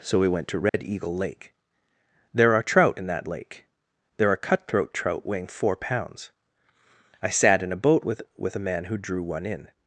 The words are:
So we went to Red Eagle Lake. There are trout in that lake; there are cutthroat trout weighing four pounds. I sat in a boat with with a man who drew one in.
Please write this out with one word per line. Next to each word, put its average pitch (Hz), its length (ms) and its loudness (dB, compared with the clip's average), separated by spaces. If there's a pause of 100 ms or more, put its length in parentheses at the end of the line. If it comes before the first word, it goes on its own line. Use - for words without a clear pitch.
So - 140 0
we 95 100 4
went 90 200 -2
to 95 120 -4
Red 95 240 0
Eagle 87 340 -6
Lake. - 380 -8 (800)
There 117 200 6
are 113 100 2
trout - 340 4
in 95 100 -8
that 87 200 -4
lake; - 380 -10 (500)
there 104 160 4
are 95 60 2
cutthroat - 560 0
trout 87 320 -4
weighing 92 220 -4
four - 280 0
pounds. - 560 -8 (920)
I 107 80 0
sat 98 320 4
in 92 120 -4
a 92 100 -6
boat 147 220 4
with - 180 -4 (140)
with 95 180 -6
a 101 60 -6
man 90 240 -4
who 104 140 -6
drew 92 260 -6
one 85 200 -6
in. 92 260 -8 (180)